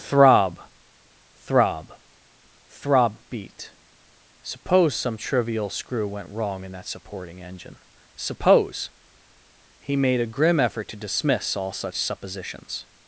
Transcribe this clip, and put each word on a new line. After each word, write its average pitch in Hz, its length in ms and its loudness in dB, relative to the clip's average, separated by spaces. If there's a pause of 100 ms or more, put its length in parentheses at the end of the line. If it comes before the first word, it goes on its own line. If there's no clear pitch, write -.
Throb, 120 560 6 (840)
throb, 98 480 2 (760)
throb 123 480 2 (120)
beat; - 420 -12 (720)
suppose 180 520 0
some 113 240 -4
trivial 113 500 -2
screw 107 400 -4
went 101 220 -8
wrong 98 340 -4
in 95 80 -10
that 90 160 -12
supporting 90 540 -12
engine! 90 340 -14 (400)
Suppose! - 720 2 (920)
He 143 160 -2
made 127 240 2
a 117 60 2
grim 156 320 2
effort 117 300 0
to 113 80 -12
dismiss 107 580 -2
all 95 180 -4
such - 220 -8
suppositions. - 920 -8 (220)